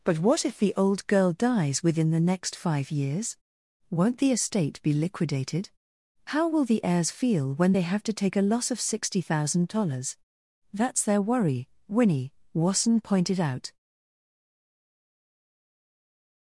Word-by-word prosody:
"But 185 -4 +1
what 255 - +3
if 280 -7 -3
the 200 -2 +1
old 195 0 +1
girl 190 -3 +4
dies 170 - 0
within 165 -1 +2
the 165 0 +2
next 180 +2 0
five 145 -6 -3
years? 150 - -3 0.5
Won't 190 +9 +1
the 275 0 +3
estate 200 - 0
be 155 - +1
liquidated? 155 +1 -3 0.6
How 320 +3 0
will 320 -3 +2
the 225 -3 +1
heirs 175 -2 +1
feel 170 - -1
when 180 +6 +3
they 195 -1 +3
have 200 +5 -2
to 220 - -2
take 200 0 -2
a 200 0 +3
loss 235 +3 +1
of 235 - -3
sixty 215 -3 -1
thousand 160 +2 0
dollars?" 155 -11 -3 0.6
"That's 235 +5 +1
their 205 -2 +2
worry, 180 - 0 0.2
Winnie," 175 - +2 0.2
Wasson 195 +7 +3
pointed 190 -1 0
out. 130 -6 -4
185 Hz, 145 wpm, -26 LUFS, 160-220 Hz, 0.6 s, girl